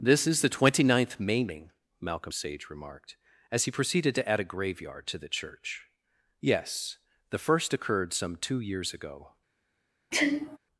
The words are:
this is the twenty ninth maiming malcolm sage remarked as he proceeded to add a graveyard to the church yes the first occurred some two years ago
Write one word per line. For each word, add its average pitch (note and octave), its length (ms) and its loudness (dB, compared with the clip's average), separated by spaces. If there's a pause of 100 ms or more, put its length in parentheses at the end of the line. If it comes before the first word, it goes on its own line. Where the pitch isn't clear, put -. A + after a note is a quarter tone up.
this C3+ 220 6
is D#3+ 160 4
the C3+ 80 4
twenty C3+ 340 6
ninth B2 360 4
maiming G2 540 -2 (260)
malcolm E2+ 340 -6
sage D2 400 -8
remarked D2 460 -14 (340)
as A#2+ 140 0
he B2+ 80 -2
proceeded C#3+ 420 0
to B2+ 160 -2
add G#2+ 100 4
a G2+ 40 -2
graveyard E2+ 640 -6
to - 100 -8
the D2+ 100 -12
church - 600 -10 (540)
yes - 560 0 (320)
the G#2 80 -4
first - 340 0
occurred F#2+ 400 0
some F2 240 -4
two C3 240 -4
years F#2+ 320 -4
ago C#2+ 440 -14 (1400)